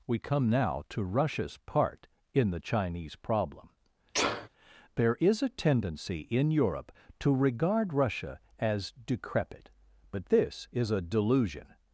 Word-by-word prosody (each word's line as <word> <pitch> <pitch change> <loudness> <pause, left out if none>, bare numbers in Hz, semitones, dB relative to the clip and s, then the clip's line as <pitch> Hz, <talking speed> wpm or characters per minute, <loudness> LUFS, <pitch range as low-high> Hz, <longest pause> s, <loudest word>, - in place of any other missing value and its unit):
We 120 -3 0
come 140 -3 +1
now 130 +4 +1
to 110 - -3
Russia's 135 +10 -1
part - - -1 0.3
in 125 -8 +4
the 85 - -5
Chinese 85 -4 -3
problem. - - -3 1.3
There 115 0 +3
is 205 - +3
a 270 - +2
tendency 100 - 0
in 130 - +1
Europe 155 -2 +1 0.3
to 140 -1 +4
regard 165 - +2
Russia 135 -5 0 0.2
as 105 -3 -1
decrepit, 120 -3 -4 0.4
but - - -7
this - - +2
is 120 -3 -1
a 105 -3 +1
delusion. 105 - 0
120 Hz, 130 wpm, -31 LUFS, 100-140 Hz, 1.3 s, in